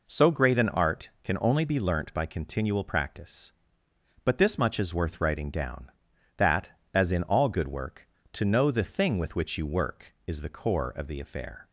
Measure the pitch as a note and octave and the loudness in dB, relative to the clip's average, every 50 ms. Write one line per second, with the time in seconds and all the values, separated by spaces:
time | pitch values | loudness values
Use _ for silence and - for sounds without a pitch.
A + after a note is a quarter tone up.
0 | _ _ - - D#3 E3+ D#3 - C3+ B2+ B2+ A#2+ A#2 G#2 - F2+ F2 D#2+ - - | _ _ 4 6 6 6 6 6 4 4 6 4 2 2 2 2 2 2 2 -2
1 | - - _ _ _ - F#2+ - - A2+ C3+ D3+ D#3+ D3 D3+ C3+ G2+ F#2 E2+ D#2 | -10 -20 _ _ _ -4 -2 2 2 2 2 2 0 0 -2 0 0 0 0 0
2 | D#2 - - D#2+ D#2+ - - E2+ D#2 - - A2 G#2+ G#2+ G2+ G2+ F#2 - - D#2+ | -2 -4 -4 -6 -6 -4 -4 -6 -6 -4 -2 -2 0 0 0 -2 -2 -2 -2 -2
3 | C#2 C#2 _ - E2 - - - - - _ _ _ _ _ _ _ _ _ _ | -2 -4 _ -18 -16 -12 -12 -12 -12 -12 _ _ _ _ _ _ _ _ _ _
4 | _ _ _ _ _ C3 B2+ - F#3 G#3+ - - B2+ A2 - - G2+ E2+ E2 F2 | _ _ _ _ _ -2 4 4 4 2 4 0 0 0 0 -2 -4 -2 0 0
5 | E2+ D#2+ - - E2 D#2 D2+ C#2+ D2 C#2+ - D#2 C#2 B1 A#1+ - B1+ - _ _ | 0 -2 -2 0 0 0 0 0 -4 -6 -4 -4 -6 -6 -8 -14 -16 -20 _ _
6 | _ _ _ _ _ _ _ - G2+ E2 D2+ F#2 - - _ _ _ _ - G2 | _ _ _ _ _ _ _ 2 2 2 2 0 -2 -8 _ _ _ _ 2 2
7 | F#2+ E2+ F#2 F2 F2 - G2 A#2+ C#3+ B2 G2 F#2 D#2+ C#2+ C#2 C#2 C2 C2 _ - | 2 2 0 -2 0 0 0 0 0 0 0 -2 -4 -4 -6 -8 -8 -10 _ -18
8 | - _ _ _ _ _ - - G#2+ G2+ G2+ A#2+ C#3 D3 B2+ A#2 F#2 - - - | -20 _ _ _ _ _ -4 -2 0 2 4 4 2 2 2 0 -2 -2 -2 0
9 | G3 F#3 A#2 F2+ D#2+ - - F2 D#2+ - - - D#2 C#2+ D2+ F#2 D2+ - - _ | 0 0 2 0 -2 -2 -2 -4 -4 -2 -4 -4 -4 -2 0 -2 -2 -2 -6 _
10 | - - _ _ _ - E2 D2+ D2 D2+ - - - A#2 G2 D#2+ B1+ B1+ - - | -20 -20 _ _ _ -8 -6 -6 -6 -10 -10 -4 -2 -2 0 0 -2 -4 -6 -8
11 | D2 D2+ D2+ C#2+ C#2 - - C2 B1 - - - - _ | -8 -8 -8 -10 -10 -10 -10 -10 -10 -10 -14 -18 -20 _